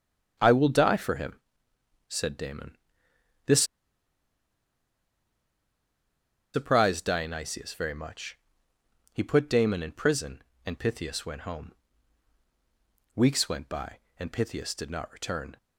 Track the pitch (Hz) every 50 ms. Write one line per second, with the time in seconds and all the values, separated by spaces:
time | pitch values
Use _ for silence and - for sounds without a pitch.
0 | _ _ _ _ _ _ _ _ 107 117 120 127 143 143 117 143 156 202 202 -
1 | - - 85 73 76 - - _ _ _ _ _ _ _ _ _ _ _ _ _
2 | _ _ - - - 78 71 - 76 69 71 - - - - _ _ _ _ _
3 | _ _ _ _ _ _ _ _ _ - 139 135 - - _ _ _ _ _ _
4 | _ _ _ _ _ _ _ _ _ _ _ _ _ _ _ _ _ _ _ _
5 | _ _ _ _ _ _ _ _ _ _ _ _ _ _ _ _ _ _ _ _
6 | _ _ _ _ _ _ _ _ _ _ - 135 - - 131 120 110 98 87 85
7 | - - 90 85 80 80 82 80 78 - - - - - - - 85 78 73 76
8 | 78 78 - - - - - _ _ _ _ _ _ _ _ _ _ _ _ _
9 | _ _ _ - 104 - - 147 147 147 131 120 113 107 98 87 82 80 - -
10 | - 147 151 139 78 69 67 - _ _ _ _ _ 92 87 _ - 117 - -
11 | 82 73 - - - 85 76 71 - 92 87 78 - - _ _ _ _ _ _
12 | _ _ _ _ _ _ _ _ _ _ _ _ _ _ _ _ _ _ _ _
13 | _ _ _ 107 120 139 135 - - - 82 71 69 _ 76 73 67 - - _
14 | _ _ _ _ 90 80 - - 113 - - 71 - - - - - 71 82 80
15 | - - - - - - 90 78 67 69 - _ _ _ _